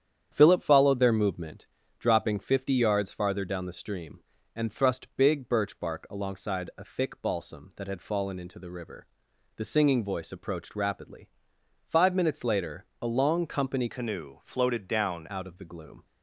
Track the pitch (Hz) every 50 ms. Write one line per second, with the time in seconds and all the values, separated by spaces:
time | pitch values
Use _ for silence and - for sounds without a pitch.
0 | _ _ _ _ _ _ _ - 151 165 180 - - - 147 139 139 139 139 123
1 | 127 120 113 107 104 101 87 - 85 78 - - - _ _ _ _ _ _ _
2 | - 117 113 110 110 113 104 101 - - 135 131 _ - 135 123 117 110 107 104
3 | 104 - - - 104 101 98 101 98 92 101 92 90 90 87 - - - 101 90
4 | 82 78 - - _ _ _ _ _ _ _ 117 117 110 - - 135 131 123 -
5 | - _ _ - 135 147 156 143 127 _ 123 113 104 - - _ - 82 80 80
6 | - - 101 101 98 95 95 - - 104 98 92 90 90 _ - 98 - - -
7 | 131 135 - _ - 104 92 85 - - - 73 76 - _ - 98 98 98 87
8 | - - 104 101 98 98 95 90 90 87 - 87 87 87 90 87 85 - 65 -
9 | - _ _ _ _ _ _ _ _ _ _ - 113 - - 147 151 143 135 123
10 | 104 101 95 85 85 - 95 90 - - 95 87 - - - 104 101 101 98 -
11 | 78 80 - - - _ _ _ _ _ _ _ _ _ _ _ _ _ - 160
12 | 175 190 180 185 175 160 143 - - 117 107 98 87 80 73 92 - _ _ _
13 | - 120 117 123 139 147 165 175 175 - - 151 135 131 - 127 123 113 - -
14 | 120 113 104 87 76 69 69 - _ - - 123 123 127 123 113 98 92 113 110
15 | 104 95 87 82 80 - 98 95 90 92 90 - 95 80 87 82 76 71 53 -
16 | _ _ _ _